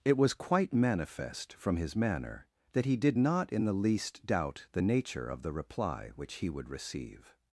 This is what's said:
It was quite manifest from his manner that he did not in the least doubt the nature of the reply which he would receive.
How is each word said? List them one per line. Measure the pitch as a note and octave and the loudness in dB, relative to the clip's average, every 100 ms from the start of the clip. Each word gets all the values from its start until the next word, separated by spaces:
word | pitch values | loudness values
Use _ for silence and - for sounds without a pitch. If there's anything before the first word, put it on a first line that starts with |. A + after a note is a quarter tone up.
It | C#3 C3+ | 4 4
was | C3+ | 4
quite | - - F3+ F#3+ | 2 0 2 4
manifest | A#2+ B2 F#2+ D#2 - B1+ - - | 2 2 2 -2 -6 -10 -10 -14
from | - G2+ E2+ | -6 -2 0
his | D#2+ | 0
manner | G#2+ A2+ D#2+ A#1 G#1+ - _ _ | -2 0 -2 -4 -12 -16 _ _
that | C3 | -2
he | C3 | 0
did | B2 C#3+ A#2+ | 4 4 4
not | C3+ F3+ F3+ | 4 2 0
in | A2 | 0
the | G#2+ | 0
least | G2 A2 G#2+ - - - | 2 2 2 -2 -10 0
doubt | F#2+ D2 - - | 0 0 -6 -6
the | F2+ | 0
nature | F#2+ B2+ B2 - A#1+ | 2 2 0 -8 -6
of | C2 | -6
the | D2+ | -6
reply | D2+ - - G2+ A#1+ G#1+ A1 | -6 -8 -4 -4 -4 -10 -12
which | C#2+ | -12
he | - F#2 | -6 -6
would | C#2 B1 | -6 -10
receive. | C2+ - C#2+ A#1+ G#1 - _ _ | -10 -8 -8 -10 -14 -20 _ _